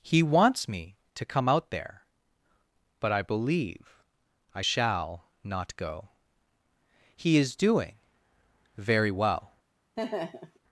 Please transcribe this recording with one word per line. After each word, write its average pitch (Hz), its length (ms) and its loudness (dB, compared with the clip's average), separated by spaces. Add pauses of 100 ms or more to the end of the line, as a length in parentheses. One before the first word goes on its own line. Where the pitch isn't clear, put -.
He 165 220 4
wants 175 440 4
me 90 300 -10 (160)
to - 120 -8
come 131 220 -2
out 147 220 0
there, - 360 -10 (960)
but 107 120 0
I 104 100 2
believe 117 800 -4 (540)
I 98 100 -8
shall 90 640 -2 (180)
not 92 320 -6
go 85 360 -10 (1040)
he 160 200 4
is 135 200 2
doing 185 400 0 (800)
very 107 340 2
well. 95 420 -2 (1200)